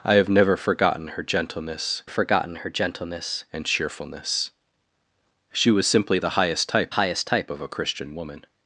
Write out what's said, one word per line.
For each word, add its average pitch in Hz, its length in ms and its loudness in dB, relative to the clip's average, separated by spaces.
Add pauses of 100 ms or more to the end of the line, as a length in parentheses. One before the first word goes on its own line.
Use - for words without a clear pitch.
"I 104 120 4
have 98 140 6
never 98 280 6
forgotten 85 520 2
her 87 140 -8
gentleness 82 840 -4
forgotten 87 480 0
her 87 140 -8
gentleness 87 800 -6
and 78 140 -6
cheerfulness. - 840 -4 (1000)
She - 200 2
was 98 160 4
simply 98 320 4
the 85 100 0
highest 87 380 0
type - 260 0
highest 95 360 0
type 104 240 0
of 73 100 -6
a 73 80 -8
Christian - 460 -6
woman. 76 320 -10 (200)